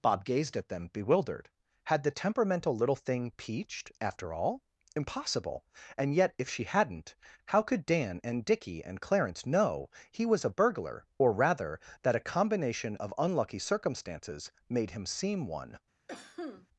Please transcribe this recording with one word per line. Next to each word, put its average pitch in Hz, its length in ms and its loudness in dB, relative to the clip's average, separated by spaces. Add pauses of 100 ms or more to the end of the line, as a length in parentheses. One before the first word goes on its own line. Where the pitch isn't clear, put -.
Bob 101 240 2
gazed 135 320 0
at - 120 -6
them, 87 240 -6
bewildered. 110 580 0 (320)
Had 156 180 2
the 143 80 2
temperamental 180 680 0
little 123 200 4
thing 123 420 -2
"peached," - 540 -8 (100)
after 92 320 -4
all? 131 300 -2 (320)
Impossible! 135 680 -4 (320)
And 143 200 2
yet 180 240 4
if - 100 -2
she - 140 -4
hadn't, 113 500 0 (320)
how 214 160 4
could 214 240 0
Dan 127 380 2
and 120 200 -2
Dickie 101 400 -2
and 95 160 -8
Clarence 139 460 0
know 123 460 0 (180)
he - 160 -2
was 220 180 4
a 120 60 2
burglar, 101 560 0 (140)
or 127 120 8
rather, 104 480 2 (220)
that 123 140 4
a 113 100 -2
combination 165 720 0
of 104 220 -6
unlucky 147 420 0
circumstances 90 920 -4 (160)
made 117 220 0
him 101 140 -8
seem 185 420 -4
one? 67 340 -8 (960)